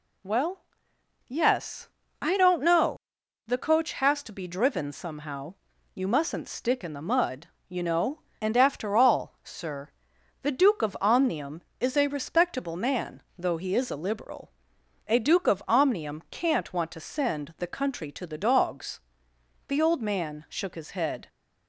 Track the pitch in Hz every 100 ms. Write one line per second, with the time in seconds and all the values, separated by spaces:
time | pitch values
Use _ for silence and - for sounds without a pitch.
0 | _ _ 185 220 320 381 _ _ _ _
1 | _ _ _ 277 285 127 - - - _
2 | _ _ 294 392 370 339 302 349 165 95
3 | _ _ _ _ - - - 320 330 -
4 | 269 294 - 202 180 180 254 185 143 -
5 | 170 151 151 143 143 - _ _ _ -
6 | 190 247 330 175 - - 233 254 170 147
7 | 165 254 135 131 - _ _ 180 175 165
8 | 214 302 _ _ 220 226 269 - 208 208
9 | 254 151 - _ - - 165 143 139 _
10 | _ _ _ _ 285 262 381 415 214 -
11 | 208 247 269 156 139 160 _ _ 254 285
12 | 285 277 - 330 349 262 170 170 240 262
13 | 143 139 _ - 175 165 185 202 262 147
14 | 175 214 - - 247 _ _ _ _ _
15 | - 233 220 349 277 190 - 240 285 196
16 | 151 151 - - 339 269 - 175 160 165
17 | - - 262 151 147 - 175 - 277 -
18 | 147 - 165 156 208 262 120 - - -
19 | _ _ _ _ _ _ - 277 320 330
20 | 214 196 156 151 - - - 170 151 190
21 | 160 127 - _ _ _